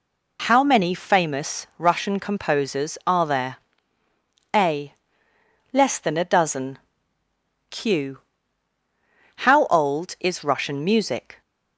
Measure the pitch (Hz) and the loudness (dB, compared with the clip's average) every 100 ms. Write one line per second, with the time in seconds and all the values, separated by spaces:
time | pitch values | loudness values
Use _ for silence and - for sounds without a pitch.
0 | _ _ _ - - 240 285 247 175 180 | _ _ _ -12 2 4 6 2 2 -4
1 | - 196 165 139 151 - - _ 170 170 | 0 2 2 -4 -6 -12 -14 _ 0 0
2 | - 196 - 202 - 147 135 139 156 - | -4 -4 -4 -4 0 0 0 -4 -6 -4
3 | - 180 156 139 127 127 _ _ _ _ | -2 0 0 -2 -4 -10 _ _ _ _
4 | _ _ _ _ _ 214 180 147 143 _ | _ _ _ _ _ 0 0 -2 -8 _
5 | _ _ _ _ _ _ _ 262 269 - | _ _ _ _ _ _ _ 2 2 2
6 | 170 156 180 185 156 139 131 135 _ _ | -2 -2 2 2 2 -2 -8 -10 _ _
7 | _ _ _ _ _ _ _ - 233 170 | _ _ _ _ _ _ _ -8 -2 -2
8 | 139 135 _ _ _ _ _ _ _ _ | -2 -12 _ _ _ _ _ _ _ _
9 | _ _ _ - 247 285 285 165 143 147 | _ _ _ -2 4 4 4 2 2 -2
10 | 180 - 180 175 147 131 - 143 160 220 | -6 -6 -6 -4 -2 -2 -4 -4 0 0
11 | - 117 _ - _ _ _ | 0 -8 _ -20 _ _ _